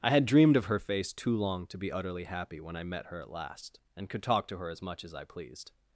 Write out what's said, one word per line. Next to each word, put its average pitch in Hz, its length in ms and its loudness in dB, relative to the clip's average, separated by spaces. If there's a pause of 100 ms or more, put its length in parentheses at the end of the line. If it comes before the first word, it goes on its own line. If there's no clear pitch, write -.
I 120 60 2
had 143 160 6
dreamed 147 320 10
of 113 80 4
her 104 140 0
face 98 340 -2
too 117 240 0
long 95 300 -2
to - 100 -12
be 92 140 -4
utterly 90 320 -4
happy 87 360 -8
when 82 160 -10
I 85 80 -6
met 87 240 -6
her 87 140 -10
at 58 80 -14
last, - 500 -10 (160)
and 98 140 -10
could 104 140 -8
talk 110 240 0
to 95 100 -8
her 87 120 -8
as 82 120 -10
much 90 220 -8
as 85 100 -14
I 73 120 -10
pleased. - 460 -14 (240)